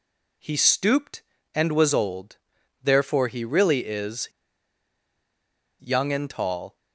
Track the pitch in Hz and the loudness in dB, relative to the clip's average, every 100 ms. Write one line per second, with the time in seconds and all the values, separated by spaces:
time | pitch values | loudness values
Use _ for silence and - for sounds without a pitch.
0 | _ _ _ _ - 147 - - 196 277 | _ _ _ _ -6 0 0 2 2 2
1 | - - _ _ _ 156 160 151 151 139 | -2 -20 _ _ _ -2 0 2 2 2
2 | 101 92 104 - _ _ _ _ 131 135 | 0 -4 -12 -20 _ _ _ _ 2 2
3 | 139 143 123 120 117 156 196 135 107 104 | 2 0 0 -2 -2 2 4 2 0 -6
4 | 104 120 - _ _ _ _ _ _ _ | -6 -8 -12 _ _ _ _ _ _ _
5 | _ _ _ _ _ _ _ _ 123 127 | _ _ _ _ _ _ _ _ -2 0
6 | 143 143 143 - 95 90 95 _ _ | 0 -2 -4 -4 -4 -4 -8 _ _